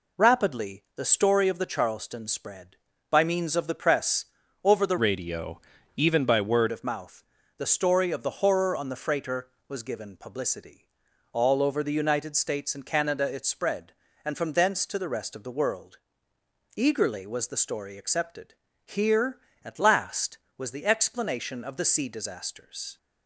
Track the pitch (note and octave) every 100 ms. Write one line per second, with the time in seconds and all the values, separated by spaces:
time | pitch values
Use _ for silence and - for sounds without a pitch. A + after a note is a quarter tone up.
0 | _ - A3 B3 F#3+ B2+ G2+ G2 _ -
1 | C#3 - G3 G3 F#3+ F3 F3+ - A#2+ G#2+
2 | - A#2 G#2+ - A2 F#2+ F2+ _ _ _
3 | _ D3+ E3 F3 E3 E3+ D#3 D#3 E3+ C3
4 | - - - _ _ _ F#3+ G3+ F#3+ F3+
5 | A2 F#2 E2+ E2 E2+ E2 _ _ _ -
6 | D#3+ D#3 B2 A2+ G2+ A#2 A2+ A2 B2+ A2
7 | F2+ - _ _ _ _ C#3 - F#3 F#3
8 | F#3 C#3+ B2+ - G3 F#3+ F#3+ D3 C#3 B2+
9 | - D3 C3 B2+ B2+ _ _ C3+ A2+ A2
10 | G#2 F#2 - G#2+ A#2+ G#2+ E2 - _ _
11 | _ _ _ A#2+ B2+ C3+ C#3+ C#3+ D3 D3
12 | D3+ D3 D3+ D3 - C#3+ - C#3+ - D3+
13 | D3+ C#3 C#3 C3 - - E3+ G2+ E2+ _
14 | _ _ D3+ C#3+ E3 D3+ F#3 F#3 - G3
15 | F3+ A#2 - A2 A#2 B2+ C#3 F#2 F2+ -
16 | _ _ _ _ _ _ _ - C#4 D4
17 | E3 G#2 G2 B2 A#2+ C3 - A2 G2 G2+
18 | - E3+ E3+ - - _ _ _ - G3
19 | G#3+ A3 B3+ B3+ _ _ A#2 - G3+ F3
20 | F#2 - - - _ - C3 C#3 F3+ A3
21 | - A#3+ G#3 B2 - B2+ A#2+ C3 - -
22 | C3 A2 G2+ F2+ - - A#1+ - - -
23 | _ _